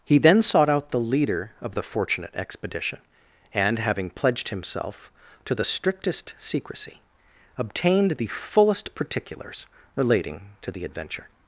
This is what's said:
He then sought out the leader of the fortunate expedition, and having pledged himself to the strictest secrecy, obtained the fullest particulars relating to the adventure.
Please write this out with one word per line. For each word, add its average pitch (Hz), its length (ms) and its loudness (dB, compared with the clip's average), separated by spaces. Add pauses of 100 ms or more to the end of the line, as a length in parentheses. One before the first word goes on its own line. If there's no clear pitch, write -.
He 147 120 6
then 160 240 8
sought 156 280 4
out 147 220 0
the 131 80 0
leader 113 520 0 (100)
of 104 120 -8
the 101 100 -4
fortunate - 520 -4
expedition, - 640 -8 (540)
and 107 260 0
having 101 300 -2
pledged - 400 0
himself - 640 -8 (340)
to 135 100 -2
the 104 100 -2
strictest - 760 -2
secrecy, - 640 -6 (560)
obtained 180 540 2
the 117 160 -2
fullest - 680 2
particulars - 680 -6 (300)
relating 107 460 2 (200)
to - 100 -6
the 87 140 -8
adventure. 78 440 -10 (180)